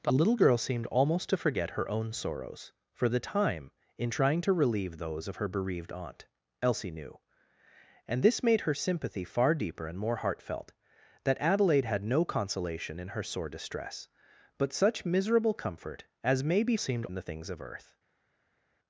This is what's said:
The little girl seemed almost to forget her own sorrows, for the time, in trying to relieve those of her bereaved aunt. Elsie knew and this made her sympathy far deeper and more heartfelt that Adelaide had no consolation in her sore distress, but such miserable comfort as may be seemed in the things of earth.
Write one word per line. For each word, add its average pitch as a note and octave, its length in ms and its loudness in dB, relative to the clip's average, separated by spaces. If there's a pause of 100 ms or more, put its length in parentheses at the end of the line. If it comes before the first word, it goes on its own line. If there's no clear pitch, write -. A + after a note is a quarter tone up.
The C#3 80 2
little E3 240 4
girl C3+ 220 6
seemed A#2 300 -2
almost D3 420 0
to F#3 80 2
forget G#2 340 0
her - 160 -2
own A2 240 -2
sorrows, C#2 600 -6 (200)
for - 160 0
the A#2 120 2
time, G#2 500 -2 (300)
in A#2+ 100 0
trying C#3+ 320 2
to F#3+ 120 2
relieve G#2+ 440 2
those D#2+ 300 -4
of G2 80 -6
her G#2 120 -2
bereaved F#2+ 440 -2
aunt. F2 340 -10 (340)
Elsie A2+ 320 0
knew D#2 280 -10 (880)
and B2+ 160 0
this A3+ 200 4
made A#3 180 4
her D3+ 120 0
sympathy C#3+ 500 -2
far B2+ 300 2
deeper F2 340 -2
and E2 100 -8
more G#2+ 200 -2
heartfelt - 560 -4 (500)
that C3+ 160 2
Adelaide E3 460 4
had G#2+ 180 0
no C3 220 2
consolation F2 760 -4
in F2+ 100 -8
her G#2+ 120 -6
sore F2+ 260 -6
distress, - 600 -10 (480)
but C#3 160 0
such - 320 2
miserable G#3+ 480 2
comfort - 520 -8 (180)
as C3 200 2
may F3 200 2
be A3+ 140 2
seemed A#2+ 300 -2
in F#2 80 -8
the F#2 80 -4
things D#2+ 300 -8
of E2 100 -8
earth. B1 340 -14 (960)